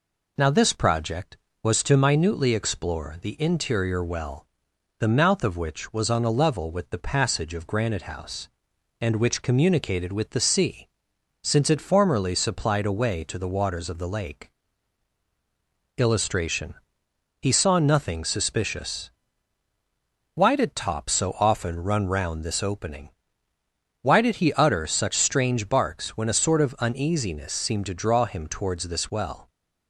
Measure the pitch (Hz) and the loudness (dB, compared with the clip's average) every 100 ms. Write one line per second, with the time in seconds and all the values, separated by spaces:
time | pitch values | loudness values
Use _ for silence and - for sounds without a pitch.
0 | _ _ _ - 139 160 233 - 101 80 | _ _ _ 2 4 6 2 4 2 2
1 | 80 82 - - _ _ 110 110 - 139 | -2 -8 -8 -20 _ _ 0 0 4 4
2 | 139 147 180 - 131 110 - - 87 82 | 6 4 2 2 0 2 -2 -4 -4 -4
3 | 76 85 104 - 156 175 - 107 92 90 | -6 -8 -8 -2 -2 0 0 0 0 -2
4 | 87 85 76 71 _ _ _ _ _ _ | -2 -4 -6 -10 _ _ _ _ _ _
5 | 110 117 175 196 113 87 80 - - 110 | 2 6 4 4 0 -2 -6 -6 -8 -4
6 | 110 117 117 113 160 107 80 87 - 90 | 0 0 2 2 2 0 -4 -6 -6 -8
7 | - 143 127 - 80 85 82 107 113 101 | -2 0 0 -2 -6 -8 -4 -2 -2 -4
8 | - 71 - - - _ _ _ _ _ | -8 -14 -12 -14 -14 _ _ _ _ _
9 | 117 110 117 - - 123 175 170 - 92 | -2 0 0 0 0 4 4 2 0 -4
10 | 90 101 107 120 - - 160 - - _ | -2 -4 -2 0 0 2 0 -4 -20 _
11 | _ _ _ _ - 147 143 151 - 196 | _ _ _ _ 2 2 4 0 2 4
12 | 196 117 92 90 - 98 113 104 104 101 | 4 2 0 0 -2 -2 0 0 0 0
13 | 120 85 78 90 92 95 101 87 82 82 | 0 -2 -6 -6 -4 0 -2 -2 -8 -6
14 | 87 107 85 - - _ _ _ _ _ | -4 -4 -6 -10 -20 _ _ _ _ _
15 | _ _ _ _ _ _ _ _ _ - | _ _ _ _ _ _ _ _ _ 0
16 | 120 110 - 95 82 - - - _ _ | 2 2 0 -2 -2 -4 -8 -14 _ _
17 | _ _ _ _ 135 - 196 180 143 147 | _ _ _ _ 0 2 4 4 4 2
18 | - 82 80 104 - 120 101 - - - | 0 -6 -6 -4 -2 -2 -4 -6 -8 -10
19 | - _ _ _ _ _ _ _ _ _ | -12 _ _ _ _ _ _ _ _ _
20 | _ _ _ - 202 285 214 - - 76 | _ _ _ 2 2 4 0 -2 -4 -4
21 | - - 95 - 104 110 90 85 90 104 | -2 -2 -2 2 2 4 -2 -4 0 0
22 | 95 95 87 80 80 - 101 104 82 73 | 2 0 -2 -4 -4 -4 -4 -4 -8 -12
23 | 71 _ _ _ _ _ _ _ _ _ | -16 _ _ _ _ _ _ _ _ _
24 | 127 180 240 - 160 - 151 92 78 - | 4 4 4 2 0 4 2 2 -2 -2
25 | 101 - - 143 127 123 101 135 107 - | -2 0 0 2 2 0 0 0 0 -6
26 | - - 113 104 - 160 143 - 117 120 | -10 -4 -2 0 2 2 2 0 -4 -2
27 | 143 170 107 76 73 - - 107 95 87 | -2 -2 -2 -6 -8 -8 -2 -2 -2 -4
28 | 107 117 117 90 76 - 98 90 87 85 | 0 2 0 -4 -8 -6 -4 -4 -6 -6
29 | - 107 92 - - _ _ _ | -4 -4 -6 -10 -18 _ _ _